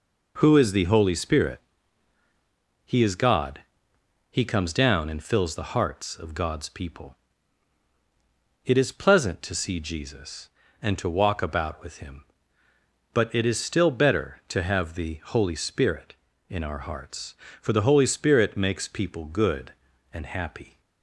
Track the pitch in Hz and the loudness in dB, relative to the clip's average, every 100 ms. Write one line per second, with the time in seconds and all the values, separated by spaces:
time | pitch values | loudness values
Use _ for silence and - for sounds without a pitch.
0 | _ _ _ - 151 151 117 98 87 110 | _ _ _ 2 6 8 6 2 4 4
1 | 98 87 - 147 73 62 _ _ _ _ | 4 0 0 0 0 -6 _ _ _ _
2 | _ _ _ _ _ _ _ _ _ 127 | _ _ _ _ _ _ _ _ _ 2
3 | 110 90 127 90 69 69 _ _ _ _ | 2 2 2 2 -2 -12 _ _ _ _
4 | _ _ _ - 113 107 85 - 131 92 | _ _ _ -4 0 0 0 2 2 2
5 | 78 80 - 113 87 - 78 123 98 - | -2 -8 -2 -2 -2 -6 -6 -2 -4 -6
6 | - - 82 80 82 78 - - 82 - | -14 -14 -12 -6 -6 -6 -12 -12 -12 -12
7 | 69 - _ _ _ _ _ _ _ _ | -20 -20 _ _ _ _ _ _ _ _
8 | _ _ _ _ _ _ - 127 131 - | _ _ _ _ _ _ 2 2 2 0
9 | - 196 113 80 - 87 - 87 78 82 | 4 4 4 -6 -8 -8 -6 -6 -6 -10
10 | 71 - 76 - - _ _ _ 113 95 | -10 -16 -18 -18 -20 _ _ _ -4 -2
11 | 92 85 104 - 82 85 80 - 80 - | -2 2 0 0 -2 -2 -4 -10 -16 -16
12 | 71 69 _ _ _ _ _ _ _ _ | -18 -18 _ _ _ _ _ _ _ _
13 | _ 117 113 117 117 113 - 170 170 120 | _ 0 0 0 0 -2 -2 2 2 4
14 | 143 90 67 - _ 98 87 98 85 82 | 2 2 -4 -16 _ -4 0 -2 -2 -6
15 | 82 78 - 120 95 76 - - 120 76 | -8 -8 -4 0 0 -4 -8 0 0 -2
16 | - - _ _ _ 92 76 73 73 71 | -12 -20 _ _ _ -8 -6 -8 -10 -12
17 | 67 - - - - - - 107 107 147 | -12 -14 -14 -18 -20 -8 -2 2 4 4
18 | 131 - 147 135 101 - 95 98 - - | 4 0 4 4 4 0 -2 -2 -8 -6
19 | 92 82 76 87 104 69 65 _ _ _ | -6 -6 -8 0 0 0 -10 _ _ _
20 | _ 85 78 95 87 - - _ _ _ | _ -14 -8 -8 -8 -10 -20 _ _ _